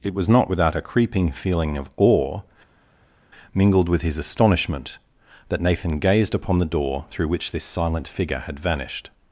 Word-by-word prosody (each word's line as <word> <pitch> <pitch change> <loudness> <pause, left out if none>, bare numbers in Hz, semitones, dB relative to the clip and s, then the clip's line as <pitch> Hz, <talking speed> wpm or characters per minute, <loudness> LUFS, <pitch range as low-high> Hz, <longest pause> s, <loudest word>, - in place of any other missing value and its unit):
It 100 -2 -5
was 95 -1 -2
not 120 -1 +6
without 85 -4 +1
a 80 - -2
creeping 110 -8 0
feeling 80 -5 -2
of 70 -1 -9
awe, - - +3 1.1
mingled 95 -2 +4
with 85 0 +1
his 80 -2 -2
astonishment, 90 +4 +1 0.5
that - - -3
Nathan 85 -3 -1
gazed 100 +5 +3
upon 90 - -1
the 90 - +2
door 70 -2 -3
through 80 -5 -3
which 90 0 -1
this - - -4
silent 80 -1 -1
figure - - -4
had 70 0 -10
vanished. 75 -7 -4
85 Hz, 165 wpm, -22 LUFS, 80-95 Hz, 1.1 s, not